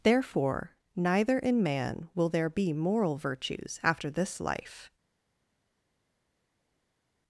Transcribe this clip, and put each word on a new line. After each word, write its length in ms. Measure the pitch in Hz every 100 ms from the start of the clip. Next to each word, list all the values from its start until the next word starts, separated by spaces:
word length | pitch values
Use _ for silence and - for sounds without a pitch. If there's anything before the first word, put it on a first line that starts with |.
Therefore 680 | 214 247 262 - 135 - - _ _
neither 440 | - 180 190 220 262
in 240 | 254 240
man 460 | 175 139 123 - 165
will 140 | 180 170
there 200 | 165 160
be 240 | 180 190
moral 440 | 151 165 220 185 143
virtues 640 | 139 131 - - - -
after 260 | 160 165 147
this 300 | 156 190 -
life. 500 | 80 - - - - _ _ _ _ _ _ _ _ _ _ _ _ _ _ _ _ _ _ _ _ _ _ _